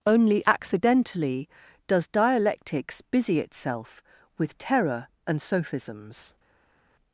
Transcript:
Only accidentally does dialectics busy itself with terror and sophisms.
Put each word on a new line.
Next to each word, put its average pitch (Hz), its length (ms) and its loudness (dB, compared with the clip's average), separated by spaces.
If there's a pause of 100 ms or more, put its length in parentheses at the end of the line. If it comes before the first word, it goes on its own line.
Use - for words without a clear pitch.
Only 214 420 4
accidentally 180 1000 0 (400)
does 180 180 2
dialectics 214 920 0
busy 208 420 0
itself - 640 -8 (340)
with - 220 -4
terror 165 500 0 (180)
and 156 140 -2
sophisms. 117 960 -6 (800)